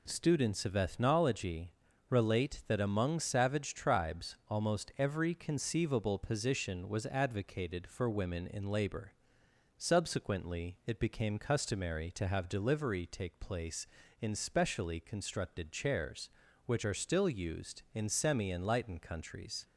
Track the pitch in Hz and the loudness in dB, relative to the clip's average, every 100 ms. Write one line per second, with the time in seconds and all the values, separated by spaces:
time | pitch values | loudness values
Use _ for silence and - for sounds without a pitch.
0 | - - 165 170 117 101 101 98 92 - | -8 2 4 6 4 2 0 2 0 2
1 | 123 165 156 110 95 82 85 _ _ _ | 4 6 4 2 -2 -4 -8 _ _ _
2 | _ 127 110 113 143 - - 104 101 101 | _ 4 6 4 2 -4 -2 2 4 4
3 | 131 165 - 123 127 143 139 - 147 110 | 2 2 0 2 4 2 -4 -2 2 4
4 | 80 82 - - _ 107 107 104 - - | 2 -4 -10 -14 _ 0 2 0 -4 -2
5 | 139 156 165 170 - 143 - 156 165 127 | -2 0 -2 -2 -4 -2 0 0 2 2
6 | 104 98 - 110 120 135 - 90 95 110 | 2 -2 -2 -2 0 0 -2 -4 -2 -4
7 | 110 135 135 104 - - 87 87 90 - | -2 0 0 -2 -6 -6 -4 -6 -8 -2
8 | 123 104 90 87 90 104 98 104 98 - | 0 2 0 -2 -4 -4 0 0 0 -2
9 | - _ _ _ _ _ _ _ - 170 | -10 _ _ _ _ _ _ _ 4 4
10 | 160 131 - 95 85 87 87 - - 110 | 4 -4 0 -2 -2 -4 -4 -6 -6 -2
11 | 113 - 110 104 - 143 - 104 87 80 | -2 0 0 0 0 0 2 -2 0 -2
12 | 82 - 95 98 87 101 107 151 143 95 | -4 -2 0 0 0 -2 0 0 0 -2
13 | 85 - 90 _ - 90 82 - - - | -4 -8 -8 _ -6 -4 -4 -8 -12 -18
14 | - _ 110 104 - 170 170 - 85 82 | -20 _ -4 -4 0 2 2 0 -4 -4
15 | - 101 - 104 90 - 78 - 143 113 | -6 -8 -4 -4 -4 -6 -8 -4 0 0
16 | 71 - - - - _ - 117 107 95 | -2 -8 -16 -18 -20 _ -2 0 0 -2
17 | - - 190 107 82 85 90 - - 113 | 0 2 2 0 -4 -4 -10 -16 -8 -4
18 | 107 - 156 135 98 87 95 120 110 87 | -2 2 2 2 0 -2 0 0 -2 -10
19 | - 82 - 92 92 - - | -8 -8 -8 -12 -10 -10 -10